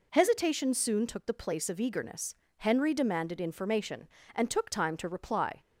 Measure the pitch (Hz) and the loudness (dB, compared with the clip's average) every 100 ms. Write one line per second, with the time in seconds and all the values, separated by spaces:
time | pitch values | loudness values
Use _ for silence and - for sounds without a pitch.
0 | _ 285 370 466 339 302 269 240 - 208 | _ 4 6 4 2 2 0 0 0 0
1 | 233 - - 226 - 160 - 175 247 185 | 0 -4 -6 -6 -4 -2 -2 -2 -2 -2
2 | - - - - _ _ 214 247 302 285 | -4 -8 -10 -12 _ _ 2 4 4 2
3 | 247 170 165 175 165 - 190 220 - 123 | 2 2 -2 -4 -4 -4 0 0 -2 -10
4 | - - - - 233 415 - - 160 160 | -12 -20 -10 -2 0 0 -2 -2 -2 -2
5 | 175 180 - 214 110 - _ _ | -6 -8 -4 -2 -2 -4 _ _